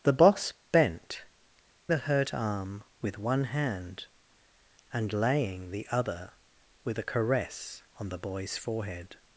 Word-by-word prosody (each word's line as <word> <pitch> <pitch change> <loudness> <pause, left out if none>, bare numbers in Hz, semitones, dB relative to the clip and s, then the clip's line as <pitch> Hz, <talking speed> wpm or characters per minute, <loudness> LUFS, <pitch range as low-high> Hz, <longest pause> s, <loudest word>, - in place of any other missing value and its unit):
The 140 - +6
Boss 185 +9 +8 0.2
bent, - - +3 0.6
the 160 -7 +2
hurt 140 -2 +2
arm 100 -2 -3 0.2
with 105 -4 -4
one 130 +6 +1
hand 115 -10 -3 0.8
and 110 -3 -2
laying 105 -6 +1
the 100 +3 -7
other 95 -8 -2 0.5
with 115 -1 -3
a 110 - -2
caress 120 0 -1 0.2
on 100 - -7
the 90 - -6
boy's 95 +1 -5
forehead. 100 -6 -6
110 Hz, 130 wpm, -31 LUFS, 95-130 Hz, 0.8 s, Boss